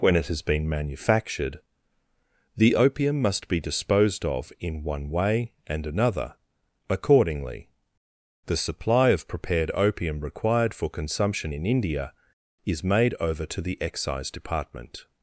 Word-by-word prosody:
When 90 - +6
it 85 - +1
has 80 -3 -3
been 75 -1 0
manufactured, 75 - -1 1.0
the 110 +1 +7
opium 140 +3 +3
must 100 -4 0
be 85 - +1
disposed 100 +4 +2
of 65 - -3
in 80 -3 -6
one 75 -1 -5
way 105 +7 0
and 75 0 -4
another; 105 +8 -1 0.5
accordingly: 75 - +2 0.8
"The - - 0
supply 125 +3 +3
of - - -1
prepared 80 -3 -2
opium 85 -7 0
required 110 +9 0
for - - -4
consumption 80 +1 -2
in 75 +6 -5
India 85 - 0 0.5
is - - -3
made 110 +6 +4
over 80 -1 -2
to - - -5
the 90 +2 -4
Excise 65 0 -3
Department.... - - -8
85 Hz, 135 wpm, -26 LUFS, 75-110 Hz, 1.0 s, the